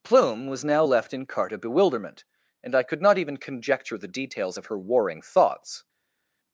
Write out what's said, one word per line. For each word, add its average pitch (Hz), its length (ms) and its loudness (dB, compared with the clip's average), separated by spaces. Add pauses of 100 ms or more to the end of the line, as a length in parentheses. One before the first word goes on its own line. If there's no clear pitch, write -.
Plume 135 440 4
was 135 180 -8
now 151 180 4
left 127 300 2
in 131 140 -10
carta 101 320 -4
bewilderment, 120 640 0 (400)
and 123 100 -6
I 131 100 4
could 147 180 -6
not 196 160 4
even 147 180 -6
conjecture 127 640 -4
the 95 100 -12
details 101 500 -6
of 98 100 -12
her 104 120 -6
warring 95 420 0
thoughts. - 600 0 (720)